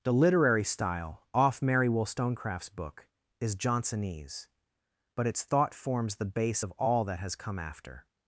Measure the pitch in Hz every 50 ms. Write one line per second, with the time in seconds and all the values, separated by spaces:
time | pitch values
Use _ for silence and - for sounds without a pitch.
0 | _ 131 120 127 156 180 180 175 151 127 113 107 104 - - - 110 92 87 85
1 | 85 80 76 - _ _ - 123 135 139 127 - 139 131 131 127 127 120 117 113
2 | 110 - - - 123 123 123 - - 110 92 85 - - _ - 82 73 - -
3 | - _ _ _ _ _ _ _ 120 110 101 92 - 127 120 120 113 - 117 107
4 | 104 95 85 76 73 69 - - - _ _ _ _ _ _ _ _ _ _ _
5 | _ _ _ - 117 117 110 - - _ 143 139 147 - - - - 139 127 120
6 | 117 107 - _ 107 98 - 113 113 117 107 - - 95 - - - 110 120 120
7 | 107 98 92 85 98 92 - - - 110 101 92 80 78 73 - - 69 64 60
8 | _ _ _ _ _